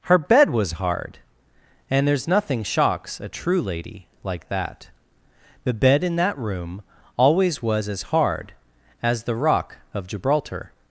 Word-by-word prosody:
'Her 180 0 +6
bed 235 - +6
was 100 -7 0
hard! 90 0 -4 0.7
and 135 +1 +2
there's 145 0 +1
nothing 170 - +1
shocks 95 - 0
a - - -9
true 180 +1 -1
lady 95 - -8 0.2
like 90 -5 -6
that. - - -5 0.7
The 125 - 0
bed 130 +7 +4
in 175 -2 -1
that 175 +2 +1
room 95 -5 -6 0.4
always 155 +5 +4
was 110 -2 -1
as 100 -2 -4
hard - - 0 0.5
as 120 -1 0
the 120 -1 -2
Rock 155 +7 0 0.2
of 100 -3 -6
Gibraltar!' 135 +10 -2
120 Hz, 150 wpm, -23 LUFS, 100-155 Hz, 0.7 s, Her